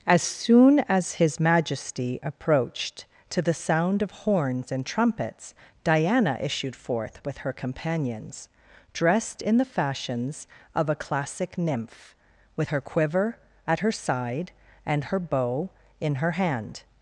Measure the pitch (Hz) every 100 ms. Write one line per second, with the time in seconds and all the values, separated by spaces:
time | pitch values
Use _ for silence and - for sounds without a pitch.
0 | - 180 - - - 233 262 285 - 190
1 | 175 - 165 - 160 170 165 135 - -
2 | 123 127 151 - - 147 110 - - -
3 | - _ _ - 165 160 - 160 175 202
4 | 202 - - 196 135 127 127 131 131 -
5 | 233 214 113 - - _ - _ 170 156
6 | 165 254 185 123 143 - 135 123 - 117
7 | 107 - 143 - 139 - 127 131 165 165
8 | 131 110 107 - - _ _ - _ -
9 | 165 208 - - - 233 262 - 143 135
10 | - 120 127 156 - - - - 151 151
11 | - 143 139 - 180 - 170 151 220 -
12 | - _ _ _ _ - 131 143 - 160
13 | 151 180 214 - _ _ - 165 214 -
14 | - 127 120 131 185 _ - - - 147
15 | 131 190 175 135 123 131 185 _ _ _
16 | 151 139 165 165 185 127 104 - _ _